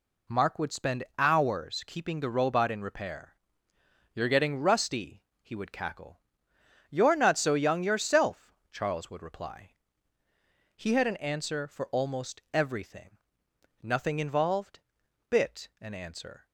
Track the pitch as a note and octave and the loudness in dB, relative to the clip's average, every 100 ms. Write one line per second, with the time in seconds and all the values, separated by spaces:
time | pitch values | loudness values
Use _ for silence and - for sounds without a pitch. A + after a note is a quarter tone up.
0 | _ _ _ A#2+ D3+ - D3+ - C#3 B2+ | _ _ _ 2 2 2 -4 -2 -4 -4
1 | - - C#3+ D#3+ C3+ F#2+ - - - F3 | -6 2 4 6 4 0 -6 -12 -10 -10
2 | E3+ D#3+ C3+ A#2+ C3 A#2+ A#2 G#2+ G2+ - | -6 -4 -2 2 4 4 2 0 -6 -6
3 | G2 D2+ - _ _ _ _ _ _ _ | -8 -8 -14 _ _ _ _ _ _ _
4 | _ - A#2+ C3+ D3+ C#3 D#3+ A3+ - B2+ | _ -4 2 2 2 0 2 2 0 -4
5 | D#2 - _ _ _ G#2+ F#2+ - E2+ - | -8 -16 _ _ _ -10 -10 -8 -10 -10
6 | - - _ _ _ _ _ _ _ C#3+ | -20 -20 _ _ _ _ _ _ _ 2
7 | B3+ E4 A3 D#3 D#3 D3 D3 E3+ F3+ G#3+ | 4 6 4 4 2 2 2 0 0 -2
8 | - D4+ C#4 - _ _ _ - G2+ E2+ | 4 4 4 -2 _ _ _ -4 -2 -2
9 | - F2 E2 - E2 - F#2 _ _ _ | -6 -14 -14 -10 -12 -12 -20 _ _ _
10 | _ _ _ _ _ _ _ _ G#3+ B3 | _ _ _ _ _ _ _ _ 2 2
11 | A#3+ G3 D3 D3+ - D3+ C#3+ - C3+ B2+ | 2 -2 -4 -4 -2 -4 -6 -8 -2 -2
12 | C3+ C3 B2+ - _ D3+ C#3+ A#2 F#2 F#2+ | 0 -4 -6 -12 _ 0 0 -4 -8 -16
13 | - _ _ _ _ _ _ _ A2 B2+ | -20 _ _ _ _ _ _ _ -2 0
14 | D#3+ D3+ D3 D3 D#3+ G3 G3+ - _ _ | 0 -2 0 2 2 0 -4 -20 _ _
15 | _ _ _ A#3 - - - _ A2 G2 | _ _ _ 2 2 -4 -18 _ -12 -10
16 | F2 D#2+ E2 - _ | -10 -12 -16 -18 _